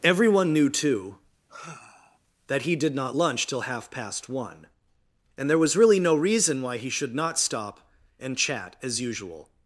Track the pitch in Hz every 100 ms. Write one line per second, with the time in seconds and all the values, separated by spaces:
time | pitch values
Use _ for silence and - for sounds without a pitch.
0 | 165 180 233 196 175 156 143 - 147 113
1 | 95 98 _ _ _ - - - - -
2 | _ _ _ _ - 139 139 160 151 139
3 | 131 131 170 120 - 127 110 120 - 131
4 | 107 - - 131 104 80 78 _ _ _
5 | _ _ _ - 139 160 156 170 226 196
6 | 175 156 180 226 165 131 127 123 127 -
7 | 135 123 165 156 - 120 104 - _ _
8 | _ _ 131 127 - 123 90 - 131 113
9 | 123 107 95 80 73 _